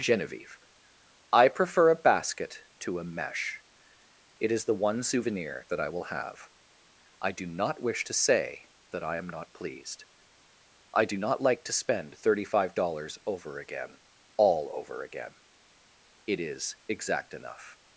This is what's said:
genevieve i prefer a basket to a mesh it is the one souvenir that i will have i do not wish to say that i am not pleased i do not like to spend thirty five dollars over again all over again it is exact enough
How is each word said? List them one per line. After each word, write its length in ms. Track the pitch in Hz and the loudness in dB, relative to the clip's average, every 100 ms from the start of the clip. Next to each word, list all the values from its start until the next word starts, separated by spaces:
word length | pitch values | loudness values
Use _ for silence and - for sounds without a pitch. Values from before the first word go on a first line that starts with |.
genevieve 580 | - 110 76 58 - - _ _ _ _ _ _ _ | 4 2 2 -8 -14 -20 _ _ _ _ _ _ _
i 160 | 117 131 | 8 8
prefer 440 | - 180 - 165 | 6 2 6 6
a 40 | |
basket 680 | 165 139 95 - - - - - _ | 8 6 4 0 -6 -8 -10 -20 _
to 180 | - 87 | -4 -4
a 60 | |
mesh 600 | 85 82 78 - - - _ _ _ _ _ _ _ _ | -4 -6 -6 -4 -6 -8 _ _ _ _ _ _ _ _
it 120 | 110 | -2
is 140 | 113 | 0
the 80 | - | 0
one 300 | 104 104 113 | 2 2 0
souvenir 640 | 123 127 113 98 76 64 - | 0 0 0 -4 -6 -10 -6
that 100 | 78 | -4
i 100 | 76 | -2
will 160 | 85 | -4
have 440 | - 80 - - - _ _ _ _ _ _ _ | -6 -8 -8 -12 -20 _ _ _ _ _ _ _
i 100 | 95 | -6
do 140 | 92 | -4
not 360 | 90 85 113 - | -8 -2 -2 0
wish 260 | 120 110 | -2 -2
to 80 | - | -4
say 540 | - - 113 65 - - _ _ | 0 4 4 2 -8 -18 _ _
that 120 | 92 | -8
i 140 | 82 85 | -4 -6
am 120 | 87 | -6
not 260 | 82 82 | -10 -14
pleased 500 | - 85 65 - - - _ _ _ _ _ _ _ _ | -10 -10 -10 -14 -16 -18 _ _ _ _ _ _ _ _
i 100 | - | 0
do 140 | 110 101 | 2 0
not 240 | 107 135 | 0 2
like 220 | 131 123 | 2 0
to 80 | - | -2
spend 440 | - - 110 73 - | -4 -2 -2 -4 -2
thirty 360 | 113 104 98 | 2 2 2
five 240 | 107 92 104 | 0 2 0
dollars 420 | 87 78 76 - - | -2 -2 -8 -8 -8
over 320 | 92 76 71 | -6 -8 -12
again 400 | 71 69 64 64 _ _ _ - | -10 -10 -10 -14 _ _ _ 4
all 360 | 101 82 73 - | 6 6 -2 -8
over 260 | - 64 | -10 -10
again 320 | 69 67 - - _ _ _ _ _ _ _ _ - | -10 -10 -12 -16 _ _ _ _ _ _ _ _ -4
it 120 | 92 | -4
is 360 | 80 67 - - - | -4 -6 -10 -10 -8
exact 460 | 107 - 78 - | -6 -2 -4 -4
enough 440 | - 62 - - - _ | -14 -14 -16 -18 -20 _